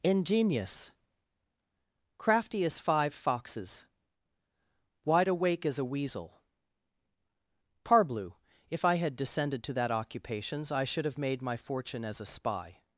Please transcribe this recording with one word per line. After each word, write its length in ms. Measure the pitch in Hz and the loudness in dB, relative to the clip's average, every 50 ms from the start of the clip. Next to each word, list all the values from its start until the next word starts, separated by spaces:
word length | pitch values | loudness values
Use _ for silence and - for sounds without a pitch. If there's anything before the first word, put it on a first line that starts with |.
| - | 4
Ingenious! 840 | 180 190 196 175 - 208 226 226 208 156 110 98 - - - - - _ _ _ _ _ _ _ _ _ _ _ _ _ _ _ _ _ _ _ _ _ _ _ _ _ | 4 4 4 4 4 4 4 4 4 2 0 0 -4 -8 -14 -16 -18 _ _ _ _ _ _ _ _ _ _ _ _ _ _ _ _ _ _ _ _ _ _ _ _ _
Crafty 460 | - - 220 220 233 220 - - 202 | -2 2 4 4 4 2 -2 -2 0
as 160 | 185 160 - - | 0 0 -2 -2
five 340 | - - 160 151 147 147 | 0 2 2 4 2 0
foxes! 720 | - - - 143 127 120 - - - 113 92 92 - - - _ _ _ _ _ _ _ _ _ _ _ _ _ _ _ _ _ _ _ _ _ _ _ _ | -2 -2 -2 -2 -2 -2 -4 -10 -10 -10 -10 -10 -14 -18 -20 _ _ _ _ _ _ _ _ _ _ _ _ _ _ _ _ _ _ _ _ _ _ _ _
wide 220 | 147 160 175 185 | 4 4 4 4
awake 380 | 190 185 170 185 180 170 170 - | 4 2 2 2 0 0 0 -2
as 120 | 151 127 | -2 -2
a 80 | 139 135 | -2 -4
weasel! 560 | 123 135 143 143 131 - 98 85 - _ _ _ _ _ _ _ _ _ _ _ _ _ _ _ _ _ _ _ _ _ _ _ _ _ _ _ _ _ _ | -2 -2 -4 -4 -4 -6 -8 -10 -12 _ _ _ _ _ _ _ _ _ _ _ _ _ _ _ _ _ _ _ _ _ _ _ _ _ _ _ _ _ _
Parbleu! 520 | _ - 233 233 196 139 123 107 98 85 - _ _ _ _ _ _ _ | _ 6 8 8 8 6 0 -6 -6 -8 -12 _ _ _ _ _ _ _
if 160 | 160 165 - | -6 0 2
I 100 | 175 175 | 2 2
had 220 | 170 170 151 127 | 4 0 -2 -2
descended 460 | 123 135 - - 156 147 147 135 123 - | -4 -6 -4 -2 -2 -2 -2 -2 -4 -6
to 80 | - | -4
that 180 | 127 127 120 117 | -2 0 0 0
occupations 800 | 117 110 110 _ - 120 - - 117 104 104 - 160 147 151 147 | 0 -2 -2 _ -10 -12 -8 -6 -6 -6 -4 -6 -6 -6 -6 -4
I 140 | 147 135 135 | -2 -2 -2
should 200 | 127 - 165 147 | -2 -4 -4 -4
have 140 | 151 131 147 | -4 -4 -2
made 240 | 147 135 135 127 | -2 -2 -2 -2
my 140 | 131 127 120 | -4 -6 -6
fortune 480 | 113 - - 135 131 127 - - 120 113 | -6 -6 -6 -6 -6 -6 -6 -8 -6 -6
as 160 | 110 104 - | -6 -6 -8
a 40 | 104 | -10
spy. 580 | - - - _ 117 104 92 87 85 85 _ _ _ _ | -12 -12 -6 _ -4 -4 -4 -8 -12 -18 _ _ _ _